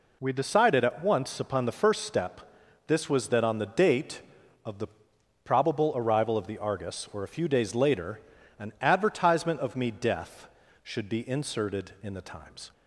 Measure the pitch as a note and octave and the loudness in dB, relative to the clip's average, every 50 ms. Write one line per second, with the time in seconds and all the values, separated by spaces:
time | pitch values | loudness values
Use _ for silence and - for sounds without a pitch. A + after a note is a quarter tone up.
0 | _ _ _ _ C3+ C3 C3 C3+ C3 - - G3+ A#3 A#3 E3 B2+ A#2 B2 - - | _ _ _ _ -6 -4 -2 -2 -4 2 4 4 6 6 6 4 2 2 0 0
1 | E3 G3+ G3 C3 C3 - - - C3+ - - C3 B2 A#2 - - - A3 G#3 - | 0 0 2 2 0 -4 -6 -8 -6 -2 -2 0 0 -2 0 2 2 2 2 2
2 | - - - G#2 F2+ F2+ - - - - - _ _ _ _ _ _ - D3+ D#3+ | -4 -2 -2 -2 -2 -2 -10 -14 -20 -20 -20 _ _ _ _ _ _ 0 0 0
3 | - - D3 C3 A2+ - A#2+ A#2 A2+ A2+ A2 G#2+ G#2+ G2+ - - F#3 F3+ B2+ B2+ | 2 0 0 0 2 2 2 2 2 2 0 -2 -4 -2 2 4 4 6 4 2
4 | D#3 - - - - - - - - _ _ _ _ A#2 G#2 G2 G#2+ - _ _ | 0 -6 -14 -16 -16 -20 -20 -20 -20 _ _ _ _ -12 -8 -8 -10 -10 _ _
5 | _ _ _ _ _ _ _ _ _ - C3 B2 C#3+ E3 D3+ C#3+ D#3 D3+ - B2 | _ _ _ _ _ _ _ _ _ 2 2 4 4 2 2 2 0 0 0 0
6 | A#2 A2+ A2 A2 A2 A2+ A2+ G#2+ F#2 G2 G#2+ - - G#2+ G2+ F2+ F2 F2+ - - | 2 4 4 4 4 2 0 -2 -2 -4 -10 -6 -4 -4 -4 -4 -6 -10 -8 -10
7 | - - - G#2 G2 - - D#3 E3 E3+ C#3 B2 A2+ G2 G#2+ A#2+ C3+ D3+ C3+ F#2 | -14 -10 -8 -8 -8 -8 -4 -4 -2 2 2 2 2 0 0 2 2 2 2 0
8 | D#2+ F2 A2 - - - - - - - _ - G#2 G#2+ - _ - D3 F3+ G3 | -2 -10 -10 -12 -16 -20 -20 -20 -20 -20 _ -14 -14 -14 -10 _ 2 2 4 4
9 | G#3 G#3+ - - - E3+ E3+ D#3 - E3 E3 - C#3+ A#2+ - B2+ B2+ A#2 G#2 A2 | 2 -4 -2 2 2 4 4 4 0 -4 -4 -4 -4 -6 -4 -4 -4 -4 -4 -2
10 | - A#2 G2 E2 E2 - - - - - _ _ _ _ _ _ _ - - - | -2 0 0 -2 -6 -12 -16 -20 -20 -20 _ _ _ _ _ _ _ -10 -8 -8
11 | A2 F#2+ A#2 A2+ A#2+ C3 B2+ D3 C#3+ - - A#2 G#2+ G2+ F#2+ G2 F#2 - - - | -6 -4 -6 -6 -4 -4 -4 -4 -4 -6 -4 -4 -4 -2 -4 -6 -6 -8 -16 -14
12 | - G#2 G2 F#2 - - - E2 D2+ - - - - - _ _ _ | -12 -10 -10 -10 -12 -14 -16 -16 -16 -18 -18 -20 -20 -20 _ _ _